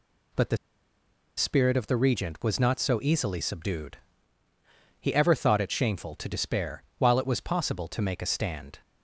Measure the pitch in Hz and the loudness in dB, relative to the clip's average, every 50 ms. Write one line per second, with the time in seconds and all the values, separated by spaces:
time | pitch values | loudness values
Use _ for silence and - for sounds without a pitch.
0 | _ _ _ _ _ _ _ - 127 - 120 - _ _ _ _ _ _ _ _ | _ _ _ _ _ _ _ -2 0 0 0 -4 _ _ _ _ _ _ _ _
1 | _ _ _ _ _ _ _ - - - - 139 131 127 123 127 107 - 127 117 | _ _ _ _ _ _ _ -6 -6 0 2 4 4 4 2 2 0 0 0 2
2 | 127 135 123 - 98 85 82 - - 113 98 - 127 123 127 - - - 123 107 | 4 2 2 2 -2 -6 -6 -2 -2 -2 2 2 2 2 2 0 0 0 0 0
3 | 127 143 160 156 - 104 92 82 - - 101 85 - 104 90 80 76 69 - - | 2 0 0 0 0 -2 -2 -2 -4 -4 -6 -4 -4 -4 -2 -2 -6 -10 -14 -20
4 | _ _ _ _ _ _ _ _ _ _ _ _ _ _ _ _ _ _ _ _ | _ _ _ _ _ _ _ _ _ _ _ _ _ _ _ _ _ _ _ _
5 | - 139 143 147 147 170 156 - - 127 107 104 101 - - - 135 113 101 - | -6 0 2 2 4 4 2 4 4 4 4 4 2 -2 0 0 0 0 0 -2
6 | - 85 73 - - 98 87 - - - - 104 87 76 73 - _ _ _ _ | -6 -10 -10 -8 -8 -6 -4 -4 -4 -2 -2 -2 -2 -4 -8 -12 _ _ _ _
7 | 131 120 120 127 131 131 123 - _ - 175 180 - - 101 85 85 82 - - | 4 4 4 4 2 0 -2 -4 _ -2 -4 -2 -2 -4 -4 -4 -6 -6 -4 -2
8 | 104 98 92 - 90 - - - 113 90 80 73 67 67 - - _ _ _ _ | -2 -2 -2 -4 -4 -6 -4 -2 -2 -4 -4 -6 -10 -14 -18 -20 _ _ _ _